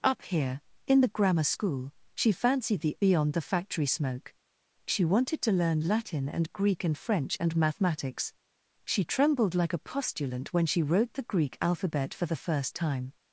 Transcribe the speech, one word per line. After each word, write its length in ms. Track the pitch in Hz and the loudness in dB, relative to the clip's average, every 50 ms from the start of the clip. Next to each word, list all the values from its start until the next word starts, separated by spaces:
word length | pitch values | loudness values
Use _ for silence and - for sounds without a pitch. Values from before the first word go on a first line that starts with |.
| - | 2
Up 200 | - 262 - - | 2 0 0 -6
here, 380 | - 185 160 139 127 127 139 _ - - - - | -2 -2 0 0 0 -4 -6 _ -18 -20 -18 0
in 160 | - 269 269 | 4 4 6
the 80 | 254 214 | 6 4
Grammar 340 | _ - 202 190 180 165 151 | _ 2 2 4 4 2 2
School, 480 | - - - 220 185 143 131 127 139 _ - - - _ | 0 -2 -2 -2 -2 -2 -2 -6 -8 _ -18 -20 -18 _
she 160 | - - 226 | 0 2 2
fancied 480 | 190 - - 247 269 269 - - 220 156 | 2 2 2 0 0 0 0 -2 -2 0
the 180 | - 151 - _ | 0 -2 0 _
beyond 340 | 202 190 185 160 147 151 143 | 2 4 4 4 2 2 0
the 80 | 170 | -2
factory 440 | - - - 175 196 _ - - 147 | -2 -2 -4 -4 -2 _ -4 -2 -2
smoke. 480 | 135 - - 143 131 127 123 _ - _ _ _ _ _ _ _ _ _ _ _ | -2 -2 -2 -2 -2 -2 -6 _ -14 _ _ _ _ _ _ _ _ _ _ _
She 180 | - - - 180 | -6 -2 0 2
wanted 380 | 160 180 226 254 - 320 - - | 2 2 2 2 0 -4 -4 0
to 80 | 226 | 0
learn 360 | 196 175 170 165 165 156 156 | 2 2 2 2 2 0 0
Latin 400 | 170 208 233 226 - 170 143 135 | 0 0 -2 -2 -4 -4 -4 -4
and 240 | 143 156 165 165 - - | -2 -2 -2 -2 -2 -2
Greek 300 | - 202 208 190 - - | 0 0 0 0 2 0
and 140 | 165 151 | -2 -2
French 400 | - - - 214 165 135 - - - | -2 -2 -2 0 0 0 -4 -4 -2
and 160 | 170 170 165 | -2 0 2
mathematics. 800 | 160 160 156 156 _ 190 180 160 - - 131 127 - - - _ _ _ _ _ _ _ _ _ _ _ | 2 2 2 0 _ 0 0 0 -2 -6 -8 -6 -8 -10 -10 _ _ _ _ _ _ _ _ _ _ _
She 200 | - - - 175 | -4 -2 -2 -2
trembled 480 | - - - 277 311 302 240 226 180 175 | -2 0 2 2 2 4 2 0 2 2
like 200 | 175 175 165 - | 0 0 0 -2
a 60 | 160 | -6
postulant 760 | _ - - 277 269 - - - 147 127 127 123 131 - - | _ -6 -6 -6 -6 -6 -4 -4 -4 -4 -4 -6 -6 -2 0
when 100 | 175 170 | 0 0
she 160 | 156 - 175 | 2 2 0
wrote 320 | 156 143 165 196 240 226 _ | 2 2 2 2 2 0 _
the 160 | - 240 - | -10 -8 -2
Greek 260 | - 175 151 135 - - | 0 0 0 0 -2 -2
alphabet 540 | - 175 180 - - 156 - 143 135 - - | 0 0 0 0 -2 -2 0 -2 -2 -2 -4
for 100 | - 180 | -6 -4
the 160 | 156 165 - | -4 -4 -4
first 340 | - - 160 143 135 - - | -2 -2 -2 -2 -2 -4 -4
time. 380 | - 175 156 139 127 127 131 - _ _ _ | -2 -2 -2 -2 -2 -4 -8 -12 _ _ _